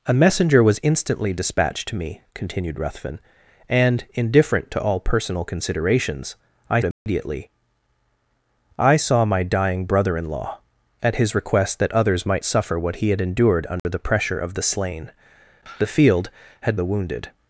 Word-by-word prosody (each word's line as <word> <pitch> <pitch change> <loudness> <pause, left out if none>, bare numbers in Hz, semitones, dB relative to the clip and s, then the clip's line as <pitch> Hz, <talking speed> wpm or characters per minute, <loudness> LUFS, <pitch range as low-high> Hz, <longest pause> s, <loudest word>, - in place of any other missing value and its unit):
"A 125 - +3
messenger 165 - +6
was 105 -1 +4
instantly 150 -9 0
dispatched 90 0 -1
to - - -7
me," - - -8
continued 85 -7 -7
Ruthven; - - -7 0.5
"and, 125 -1 +3
indifferent 125 +6 +3
to - - -3
all 100 -3 0
personal 95 -3 -3
considerations, 75 -5 -2 0.4
I - - +4
immediately. - - -5 1.2
I 135 +4 +6
saw 130 -7 +3
my 95 -4 +1
dying 95 0 -1
brother 95 -2 +1
in 80 - -6
law. 75 -4 -8 0.4
At 120 -2 +1
his 110 -3 0
request, 100 -1 0
that - - 0
others 100 -5 +1
might - - -1
suffer 85 - 0
what 85 +1 -4
he 110 - -1
had 95 -1 0
endured 90 -2 +2
under 90 0 -5
the 90 0 -5
pressure - - -1
of 85 +1 -6
the - - -5
slain, 90 -6 -2 0.7
the 105 - +1
field 120 - +4 0.3
had 115 - -1
the 90 -3 -2
wounded. 95 -1 -4
100 Hz, 160 wpm, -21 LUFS, 90-120 Hz, 1.2 s, messenger